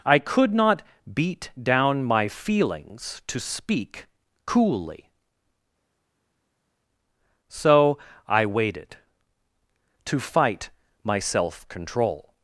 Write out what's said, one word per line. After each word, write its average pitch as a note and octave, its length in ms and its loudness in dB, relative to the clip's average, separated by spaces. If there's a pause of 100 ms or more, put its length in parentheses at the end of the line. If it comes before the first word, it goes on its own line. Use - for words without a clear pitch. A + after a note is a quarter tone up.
I C#3+ 140 6
could B3+ 340 0
not A3 280 2 (300)
beat E3 400 -6 (100)
down C3 420 2
my A2+ 240 2
feelings G#2+ 1000 -4
to - 120 -6
speak - 680 -6 (380)
coolly; A#2 680 -2 (2250)
so D3 500 4 (300)
I G#2+ 180 2
waited G#2 500 -4 (1080)
to C#3+ 140 -2
fight B2 500 0 (340)
my G#2 140 0
self F#2 500 -2
control. F2 680 -4 (100)